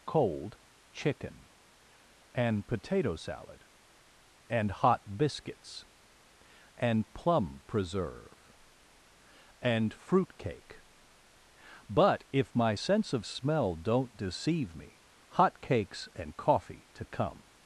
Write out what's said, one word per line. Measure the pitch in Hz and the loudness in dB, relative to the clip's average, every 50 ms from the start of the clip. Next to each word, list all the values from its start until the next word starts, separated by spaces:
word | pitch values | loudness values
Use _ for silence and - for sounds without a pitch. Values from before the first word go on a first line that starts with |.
| _ | _
Cold | - - 160 131 95 78 69 76 110 - - - - - - - - | 2 2 2 4 4 0 -4 -6 -10 -12 -14 -20 -20 -20 -20 -20 -18
chicken, | - - - 151 131 - - - - - - - - _ - - - - - - - - - - - - - - - | -14 -4 -2 -2 -2 -2 -8 -12 -12 -16 -20 -20 -20 _ -20 -20 -20 -20 -20 -20 -20 -20 -20 -20 -20 -20 -20 -8 -2
and | 127 120 117 110 104 98 | 0 0 2 0 -2 -2
potato | - 127 107 - - 190 196 165 107 82 | -2 -6 -6 -2 -2 -2 0 0 0 -2
salad, | 80 - - 76 58 - - - - - - - - - - - - - - - - - - - - - - | -4 -8 -10 -10 -12 -12 -18 -20 -20 -20 -20 -20 -20 -20 -20 -20 -20 -20 -20 -20 -20 -20 -20 -20 -20 -8 -2
and | 117 117 107 101 | 0 0 0 0
hot | 92 - - 127 117 - - 104 98 | 0 4 4 4 4 4 0 -12 -2
biscuits | 104 117 107 - - - - - - - - - - - - - - - - - - - - - - - - - - - - - | 0 0 0 0 -6 -12 -14 -14 -14 -18 -18 -16 -16 -18 -20 -20 -20 -20 -20 -20 -20 -20 -20 -20 -20 -20 -20 -20 -20 -20 -20 -6
and | - 123 120 113 110 104 - | -2 0 2 2 0 0 -2
plum | - - - 170 170 156 113 151 67 69 - | -8 -2 0 2 2 2 2 -2 -6 -14 -12
preserve, | - - 107 95 85 95 98 87 71 60 58 57 - - - - - - - - - - - - - - - - - - - - - - - - - - - | -4 -2 -2 -2 -2 -4 -4 -4 -4 -8 -12 -18 -20 -20 -20 -20 -20 -20 -20 -20 -20 -20 -20 -20 -20 -20 -20 -20 -20 -20 -20 -20 -20 -20 -20 -20 -20 -18 -4
and | - 123 113 113 113 107 | -2 0 2 2 0 0
fruit | - - - - 180 190 180 - - - | -2 -6 -2 2 2 2 2 0 -8 -10
cake, | - 90 - - - - - - - - - - - - - - - - - - - - - - - - - - - - | -10 -10 -10 -10 -16 -20 -20 -20 -20 -20 -20 -20 -20 -20 -20 -20 -20 -20 -20 -20 -20 -20 -20 -20 -20 -20 -20 -20 -12 0
but | 104 135 185 196 131 - - - | 4 6 6 6 4 2 -4 -2
if | - 139 120 - - | 0 0 0 2 2
my | 123 113 113 107 | 2 2 2 2
sense | 101 - - 190 220 214 - - | 0 2 2 2 2 2 0 -2
of | 120 98 | -4 -4
smell | - - - 123 143 156 156 120 95 85 | -6 -12 -4 -2 0 0 2 2 0 -2
don't | 80 82 110 113 127 135 120 - | -2 0 2 2 2 0 -2 -6
deceive | - 107 92 - - - 147 170 165 131 90 80 | -6 -6 -6 -6 -2 -2 0 0 0 -2 -4 -8
me, | 85 85 - - - - - - - - - | -16 -16 -18 -20 -20 -20 -20 -20 -20 -20 -4
hot | - - 185 175 - - | 2 4 4 4 2 -4
cakes | - - 135 113 98 - - - - - - | -2 2 2 2 2 -2 -8 -14 -14 -14 -12
and | - 85 76 - | -10 -10 -10 -10
coffee | - - - 143 107 - - 95 - - - - | -2 2 2 2 2 0 -6 -18 -18 -20 -20 -14
to | - - | -14 -12
come. | - - - 113 76 - - - - - - - | -8 -4 -2 -2 -4 -4 -12 -20 -20 -20 -20 -20